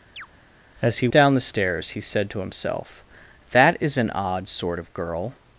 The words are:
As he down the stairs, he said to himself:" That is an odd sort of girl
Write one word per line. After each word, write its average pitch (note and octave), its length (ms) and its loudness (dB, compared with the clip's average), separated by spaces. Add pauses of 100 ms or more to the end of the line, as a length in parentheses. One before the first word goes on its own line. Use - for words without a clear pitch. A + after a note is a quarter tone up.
(800)
As A#2 180 0
he B2+ 120 2
down C#3+ 240 6
the B2+ 40 4
stairs, F#2 500 -2
he G#2+ 100 -8
said G2+ 300 -2
to G#2 100 -6
himself:" - 560 -6 (560)
That C#3+ 280 6
is D3+ 160 0
an A#2 140 0
odd F#2 380 -4
sort F2 320 -4
of E2 140 -16
girl F2 420 -6 (220)